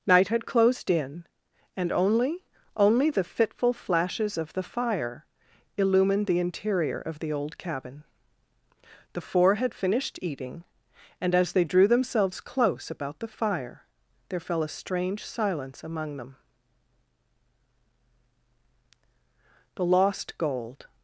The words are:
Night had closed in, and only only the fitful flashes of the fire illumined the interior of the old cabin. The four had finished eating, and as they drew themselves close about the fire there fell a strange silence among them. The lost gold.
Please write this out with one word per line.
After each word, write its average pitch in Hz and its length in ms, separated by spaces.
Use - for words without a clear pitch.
Night 190 220
had 226 160
closed 240 440
in, 160 360
and 180 140
only 233 520
only 233 320
the 208 140
fitful - 500
flashes 185 640
of 160 160
the 185 100
fire 151 640
illumined 196 480
the 175 140
interior 175 600
of 151 200
the 156 120
old 147 260
cabin. 143 460
The 175 80
four 180 340
had 240 200
finished 202 460
eating, 143 420
and 180 160
as 180 180
they 180 120
drew 185 240
themselves 220 520
close 196 520
about 143 280
the 226 80
fire 170 580
there 180 100
fell 165 220
a 156 80
strange 185 560
silence 160 580
among 156 340
them. 131 200
The 180 100
lost 185 520
gold. 131 520